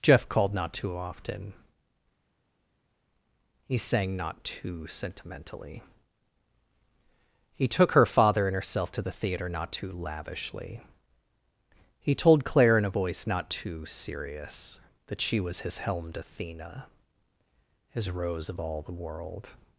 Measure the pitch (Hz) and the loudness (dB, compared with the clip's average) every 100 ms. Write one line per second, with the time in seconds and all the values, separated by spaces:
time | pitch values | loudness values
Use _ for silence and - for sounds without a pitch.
0 | - 131 - - 101 101 85 - 95 90 | 8 6 6 0 2 0 -4 -4 -6 -6
1 | 90 - - 101 95 - - _ _ _ | -8 -8 -10 -10 -12 -16 -20 _ _ _
2 | _ _ _ _ _ _ _ _ _ _ | _ _ _ _ _ _ _ _ _ _
3 | _ _ _ _ _ _ _ 123 - 113 | _ _ _ _ _ _ _ 0 2 2
4 | 95 92 85 - - - - 85 78 - | 0 -2 -6 -6 -10 -8 -8 -8 -6 -6
5 | 95 - 87 73 - - 73 - - - | -6 -10 -14 -12 -12 -12 -12 -14 -18 -20
6 | _ _ _ _ _ _ _ _ _ _ | _ _ _ _ _ _ _ _ _ _
7 | _ _ _ _ _ - 135 - 110 147 | _ _ _ _ _ -2 0 4 6 8
8 | 117 - 107 104 98 95 - 104 87 - | 6 6 6 6 2 0 0 -2 -2 -4
9 | 98 - 101 90 90 85 85 - 95 87 | -6 -4 -2 -2 -4 -4 -4 -6 -6 -6
10 | 82 78 78 - - - - 104 - _ | -6 -6 -8 -8 -8 -8 -10 -12 -16 _
11 | _ _ _ _ _ _ _ - _ _ | _ _ _ _ _ _ _ -20 _ _
12 | - 139 170 156 - - 120 110 104 101 | -2 4 8 6 6 6 8 6 4 0
13 | 92 82 - 90 - - 98 80 78 - | -2 -2 -2 -2 -2 -6 -4 -8 -4 -2
14 | - 73 71 73 71 - - - - _ | -2 -4 -8 -8 -8 -8 -8 -12 -20 _
15 | - 104 - 113 90 82 90 - - 90 | -12 -4 0 0 0 -2 -2 -2 -2 -4
16 | 82 82 - - 85 82 85 120 - _ | -6 -10 -12 -10 -10 -10 -12 -14 -16 _
17 | _ _ _ _ _ _ _ _ _ 127 | _ _ _ _ _ _ _ _ _ -4
18 | 98 90 87 82 82 85 80 78 78 87 | -4 -2 -2 -2 -4 -4 -4 -6 -6 -8
19 | 85 80 82 92 - - _ | -8 -8 -8 -10 -14 -20 _